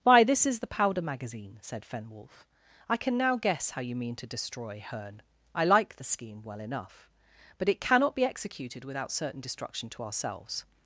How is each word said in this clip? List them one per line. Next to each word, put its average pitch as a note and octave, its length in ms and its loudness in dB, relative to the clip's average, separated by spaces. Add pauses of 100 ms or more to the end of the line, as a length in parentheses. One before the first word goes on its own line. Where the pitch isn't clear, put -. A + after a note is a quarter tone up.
"Why, B3 200 10
this C4 240 4
is B3 120 -2
the - 80 -8
powder G3 340 2
magazine," A#2 600 -8
said - 240 -8
Fenwolf. A2 640 -12 (420)
"I A#3 80 2
can A#3+ 200 0
now B3+ 180 2
guess G3+ 360 0
how C3+ 100 -6
you B2 140 -4
mean A#2+ 200 -4
to A#2+ 100 -12
destroy A#2 540 -8
Herne. G#2 420 -10 (320)
I E3 100 0
like F#3+ 340 6
the C#3+ 60 -14
scheme A2 400 -8
well G#2+ 160 -10
enough; A2 480 -8 (520)
but F#3+ 100 2
it G3 100 2
cannot C4+ 360 4
be B3+ 100 2
executed C3+ 580 -8
without C3+ 280 -6
certain C3+ 300 -4
destruction - 480 -8
to - 140 -10
ourselves." G#2 640 -6 (200)